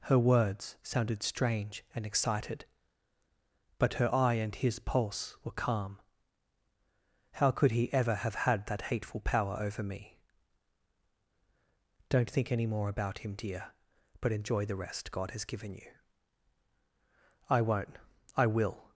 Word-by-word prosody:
Her 135 - +6
words 120 -5 +4
sounded 115 -3 -1
strange 110 -4 -1
and 115 - -5
excited, 105 +1 0 1.1
but - - +3
her 120 - +2
eye 130 -2 +5
and 110 -2 -1
his 120 +1 0
pulse 115 -7 -1
were - - -6
calm. 100 -4 -3 1.3
"How 140 -2 +5
could 135 +1 +4
he 120 +1 +1
ever 120 -4 +3
have 105 +3 -3
had 110 -5 +2
that 105 - -4
hateful - - -4
power 100 0 +1
over 105 0 -3
me?" 100 -1 -9 1.9
"Don't 125 -3 +4
think 130 -2 0
any 115 -1 +2
more 105 -2 -1
about 100 -1 -3
him, 105 -3 -7
dear, 100 -3 -7 0.5
but 125 - +1
enjoy 105 0 -1
the 100 -1 -3
rest 95 -2 -7
God 95 +2 -4
has 105 -2 -5
given 105 -4 -8
you." - - -17 1.6
"I 125 - +6
won't, 110 -3 0 0.4
I 130 -3 +6
will." 110 -3 0
110 Hz, 140 wpm, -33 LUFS, 100-120 Hz, 1.9 s, Her